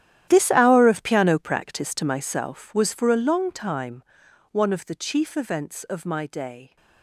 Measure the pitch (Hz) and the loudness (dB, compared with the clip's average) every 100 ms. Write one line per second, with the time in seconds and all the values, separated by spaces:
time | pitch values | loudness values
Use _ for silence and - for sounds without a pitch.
0 | _ _ _ 370 - - 247 254 240 214 | _ _ _ 4 4 4 6 6 6 2
1 | - 220 185 156 - 139 - - 143 - | 0 2 4 0 -2 -6 -6 -10 -8 -4
2 | 147 135 - 139 120 139 - 208 214 - | -4 -4 -4 -6 -8 -12 -6 -2 -2 0
3 | 233 233 240 349 370 - 208 143 127 120 | 0 0 0 -2 -4 -6 -6 -6 -6 -12
4 | _ _ _ _ _ 208 208 190 - 165 | _ _ _ _ _ -2 0 -2 -6 -10
5 | - 294 311 311 240 160 147 - - 180 | -4 -2 -2 -6 -6 -6 -8 -14 -12 -10
6 | 180 156 151 156 127 120 131 _ _ _ | -6 -6 -6 -8 -10 -12 -20 _ _ _